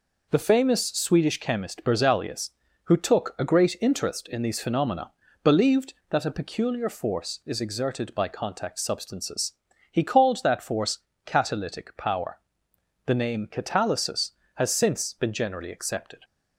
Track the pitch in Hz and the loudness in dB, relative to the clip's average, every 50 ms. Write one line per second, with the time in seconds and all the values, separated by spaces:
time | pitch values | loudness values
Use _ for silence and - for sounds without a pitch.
0 | _ _ _ _ _ _ - 147 - - 214 240 262 262 247 - - - - - | _ _ _ _ _ _ 0 0 4 4 4 6 6 4 2 2 0 -4 -4 -4
1 | - - 180 170 160 151 - - - - 123 104 92 92 - - _ 127 117 107 | 0 4 4 4 4 4 0 -2 -2 -2 -2 -2 -4 -8 -10 -4 _ 0 2 4
2 | 139 135 123 95 92 92 - - - - _ _ _ _ _ _ _ - 170 170 | 4 4 4 2 0 -6 -8 -8 -10 -10 _ _ _ _ _ _ _ 2 2 2
3 | - - 240 185 - - - - 143 - 165 175 180 175 - - 226 247 285 - | 4 2 2 2 2 -2 -6 -4 0 4 4 4 4 4 2 0 2 2 2 2
4 | - 98 - - - - - 117 117 117 107 - - 120 117 131 143 123 104 87 | 0 -4 -4 -6 -10 -8 -6 -2 -2 -2 -2 -4 -4 -2 0 0 0 0 -2 -4
5 | - - _ _ _ _ _ _ _ 151 147 156 254 135 135 135 131 - - _ | -8 -12 _ _ _ _ _ _ _ 6 6 8 6 6 4 2 0 -4 -18 _
6 | _ _ - 151 - 160 - - 147 - - - 226 247 240 240 233 220 - - | _ _ -2 -2 -2 -2 -4 -6 -8 -6 -2 -2 -2 -2 -2 -2 -4 -6 -6 -4
7 | - 110 92 85 - - - - _ 147 143 117 120 104 104 113 131 135 127 - | -2 -2 -2 -2 -4 -8 -12 -10 _ -8 -6 -4 -4 -6 -4 -4 -4 -4 -4 -4
8 | 117 - - - 98 90 - - 113 104 90 - - 90 - - - - 104 - | -8 -6 -2 -4 -4 -4 -4 -6 -8 -8 -6 -8 -10 -8 -6 -6 -4 -4 -4 -6
9 | - - 98 90 - - 85 - - - _ _ _ _ _ _ _ _ _ 170 | -6 -12 -10 -10 -10 -8 -6 -6 -6 -6 _ _ _ _ _ _ _ _ _ -2
10 | 165 - - 262 262 262 247 - - 87 80 - - - 117 110 107 - - - | -2 6 6 6 6 6 2 0 0 0 0 0 -2 -4 -4 -2 -2 -2 -4 -8
11 | _ _ _ _ _ - - 147 127 - 123 107 95 85 - 92 - - _ - | _ _ _ _ _ 0 0 0 0 0 -4 -4 -6 -8 -8 -12 -14 -16 _ -6
12 | - 110 98 92 87 - - _ _ _ _ _ _ _ _ _ _ _ _ _ | -4 -4 -2 -2 -4 -8 -10 _ _ _ _ _ _ _ _ _ _ _ _ _
13 | _ - 127 123 120 117 117 107 104 - - 123 120 - - 185 226 220 147 - | _ 0 0 0 0 -2 -2 -4 -6 -6 -8 -8 -8 -2 0 0 2 2 0 -2
14 | - - - - - - _ _ _ _ _ - 214 214 - - 233 214 131 - | -2 -4 -4 -6 -6 -6 _ _ _ _ _ -2 -2 0 2 2 2 2 0 -2
15 | - - - _ 127 113 107 - 120 101 92 87 85 90 - _ - - - 92 | -6 -8 -4 _ -4 -2 -2 -2 -4 -4 -4 -8 -10 -10 -12 _ -6 -6 -6 -6
16 | - _ - _ - _ _ _ _ _ _ | -8 _ -20 _ -20 _ _ _ _ _ _